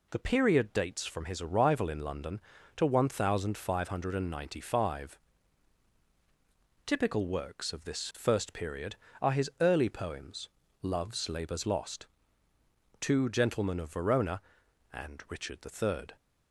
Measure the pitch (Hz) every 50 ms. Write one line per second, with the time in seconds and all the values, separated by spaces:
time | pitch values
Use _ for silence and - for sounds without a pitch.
0 | _ _ - 120 _ - 240 262 269 233 170 135 110 - _ 107 90 87 - -
1 | - - - - 82 85 95 - 87 78 87 107 123 151 156 117 101 80 76 76
2 | 73 73 73 73 76 80 92 113 - - - - - - _ - 165 147 123 127
3 | 135 135 - - 104 98 104 101 95 104 104 - - - 92 90 90 - 98 90
4 | 85 92 92 95 92 87 80 73 73 69 - 73 - - - 120 113 92 73 71
5 | 71 69 - _ _ _ _ _ _ _ _ _ _ _ _ _ _ _ _ _
6 | _ _ _ _ _ _ _ _ _ _ _ _ _ _ _ _ _ - 294 277
7 | 247 226 - 107 98 87 92 87 67 69 - - - - - 78 - 85 76 -
8 | - - - - - 123 113 101 - - _ - 87 80 69 69 73 101 - _
9 | - - - - 143 139 135 143 135 - _ _ 165 175 180 160 131 101 - -
10 | 98 85 73 67 67 - - - - - _ _ _ _ _ _ - 92 92 85
11 | 85 110 - - - - 80 82 82 80 85 82 - 107 101 78 - - - -
12 | - _ _ _ _ _ _ _ _ _ _ _ _ _ _ _ _ _ _ _
13 | - - 143 135 131 120 104 120 120 117 - - 101 95 90 87 82 80 - 87
14 | 85 101 127 135 107 82 87 - _ - _ _ _ _ _ _ _ _ - -
15 | - 73 73 71 - _ 85 - - - - - - - - - 110 104 87 67
16 | - - - _ _ _ _ _ _ _